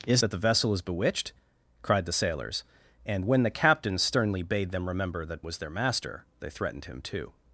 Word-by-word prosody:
"Is 125 Hz, 0 st, +6 dB
that 115 Hz, -4 st, +4 dB
the 95 Hz, -, -5 dB
vessel 115 Hz, +2 st, +4 dB
is 95 Hz, -, -2 dB
bewitched?" 90 Hz, -2 st, -1 dB, 0.5 s
cried 100 Hz, -4 st, +2 dB
the 85 Hz, -, -6 dB
sailors, 85 Hz, -, -1 dB, 0.4 s
and 95 Hz, -3 st, -2 dB
when 130 Hz, +1 st, +5 dB
the 115 Hz, -, +3 dB
captain 150 Hz, -, +4 dB
sternly 100 Hz, -1 st, +2 dB
bade 95 Hz, +1 st, -2 dB
them 90 Hz, -1 st, -4 dB
remember 90 Hz, -3 st, -4 dB
that 80 Hz, 0 st, -10 dB
Was 85 Hz, 0 st, -7 dB
their -, -, -8 dB
master, -, -, -2 dB
they -, -, -9 dB
threatened -, -, -6 dB
him -, -, -13 dB
too. -, -, -8 dB
95 Hz, 200 wpm, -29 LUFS, 90-115 Hz, 0.5 s, Is